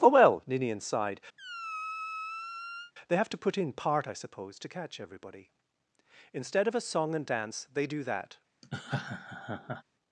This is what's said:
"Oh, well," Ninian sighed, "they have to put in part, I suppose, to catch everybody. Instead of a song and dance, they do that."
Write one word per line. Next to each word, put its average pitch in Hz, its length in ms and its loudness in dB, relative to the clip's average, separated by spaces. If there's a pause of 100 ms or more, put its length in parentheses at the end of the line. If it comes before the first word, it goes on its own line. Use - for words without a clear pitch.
"Oh, - 80 12
well," 208 360 10
Ninian 127 340 0
sighed, 104 400 -2 (1900)
"they 170 80 2
have 202 140 0
to 202 80 -6
put - 200 -2
in 170 160 -2
part, 151 340 0
I 113 60 -8
suppose, - 460 -12
to 151 100 -10
catch 175 300 -12
everybody. 95 500 -14 (840)
Instead 190 340 2
of 226 80 0
a 240 60 2
song 160 340 0
and 147 100 0
dance, 110 480 -4
they 143 140 0
do 147 160 -6
that." 113 340 -4 (1700)